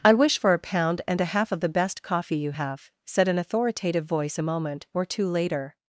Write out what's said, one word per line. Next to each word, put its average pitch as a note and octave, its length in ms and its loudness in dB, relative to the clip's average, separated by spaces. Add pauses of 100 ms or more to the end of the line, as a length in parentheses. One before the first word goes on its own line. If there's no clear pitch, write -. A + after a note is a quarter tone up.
"I A3 100 8
wish C#4 260 4
for G3 140 4
a E3+ 60 2
pound E3+ 480 0
and F3+ 120 0
a F3+ 60 2
half G3+ 260 -2
of E3+ 80 -4
the F3+ 80 0
best F3+ 340 -2
coffee E3+ 360 -4
you D3 140 -4
have," C#3+ 400 -8 (140)
said F#3+ 220 2
an F3+ 120 2
authoritative F3+ 680 -2
voice D3+ 340 -2
a D#3 40 -2
moment D#3+ 520 -4
or F3+ 120 -2
two G3 220 -2
later. E3+ 500 -2 (180)